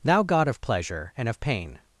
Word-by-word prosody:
Thou 180 +7 +6
god 165 -6 +4
of 130 -5 -2
pleasure 85 -1 -3
and 120 -3 -2
of 115 - -5
pain! 110 - -3
120 Hz, 210 wpm, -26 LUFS, -, -, Thou